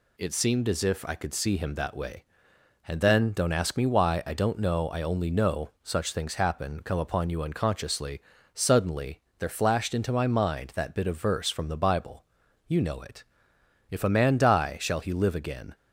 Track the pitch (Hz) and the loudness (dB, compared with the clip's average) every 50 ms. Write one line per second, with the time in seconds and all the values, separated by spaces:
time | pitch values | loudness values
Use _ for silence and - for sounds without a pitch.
0 | _ _ _ - 90 87 - - - 117 120 123 120 113 95 - - 95 95 - | _ _ _ -8 -8 -6 -4 0 0 2 2 2 2 0 0 2 2 0 0 0
1 | - - 82 - - - - - - 110 101 85 87 73 73 73 71 71 - - | -4 -8 -8 -6 -8 -6 -6 -2 0 0 0 0 -2 -4 -4 -4 -4 -6 -6 -8
2 | 67 64 - - _ _ _ _ _ _ _ _ _ _ _ _ _ - 82 80 | -10 -10 -10 -14 _ _ _ _ _ _ _ _ _ _ _ _ _ -6 -2 4
3 | 90 104 107 110 113 110 104 - 87 85 80 80 85 - - - 123 131 123 107 | 6 6 6 6 4 2 0 0 0 2 2 0 0 0 0 0 0 4 4 4
4 | 90 85 82 85 - - 80 82 98 113 - 110 104 90 85 85 82 - - 85 | 4 4 2 0 -2 -4 -2 0 0 0 0 0 0 0 2 0 0 -2 -4 -4
5 | 78 82 90 90 87 85 85 101 107 95 73 76 76 - _ _ _ - - 90 | -2 -2 0 0 0 0 2 2 2 2 2 0 -6 -10 _ _ _ -4 -4 -2
6 | 90 - - - 78 78 - - 95 87 85 - - 71 76 76 - - 95 85 | -2 -2 -4 -4 -6 -6 -2 0 0 0 0 -2 -8 -8 -8 -10 -4 -2 -2 -2
7 | 76 - - 90 85 87 85 82 76 78 78 - - 110 101 - - 73 - - | -2 0 0 -2 0 0 -2 -4 -4 -6 -4 -2 -2 -2 -2 -2 -4 -6 -6 -6
8 | 73 69 71 69 _ _ _ _ _ _ _ - - - 127 120 95 90 78 71 | -6 -8 -8 -10 _ _ _ _ _ _ _ -4 2 4 4 4 4 0 -4 -6
9 | 69 65 80 _ _ _ _ _ 87 82 - - 107 107 113 117 110 - - 117 | -6 -8 -10 _ _ _ _ _ -8 -8 -2 2 2 2 2 2 0 -2 -4 -4
10 | 110 - 123 123 123 127 120 113 107 87 78 65 65 - - - 76 - - 101 | -2 -2 0 0 0 2 2 2 2 0 0 -4 -8 -8 -6 -6 -6 -4 -4 -2
11 | 92 92 85 80 - 107 92 - - - - - 85 80 78 78 92 95 92 85 | -2 -2 -2 -2 -2 -2 -2 0 -2 -6 -4 -4 -6 -6 -4 0 2 2 2 0
12 | - - - - _ _ _ _ _ _ _ _ _ _ 160 175 110 80 67 65 | -2 -8 -18 -18 _ _ _ _ _ _ _ _ _ _ 0 0 2 0 -2 -6
13 | - - - - - _ _ _ _ _ _ _ _ _ _ _ _ _ 95 - | -10 -16 -18 -20 -20 _ _ _ _ _ _ _ _ _ _ _ _ _ -6 -2
14 | - 98 101 110 120 135 135 123 131 123 107 87 73 69 69 - - - 87 78 | 0 2 4 4 4 4 4 6 6 6 6 6 4 0 -6 -8 -4 -4 -4 -2
15 | - 95 90 90 101 98 82 82 73 78 69 62 50 50 - _ _ _ | -2 -4 0 2 2 2 2 -2 -6 -6 -8 -8 -12 -16 -18 _ _ _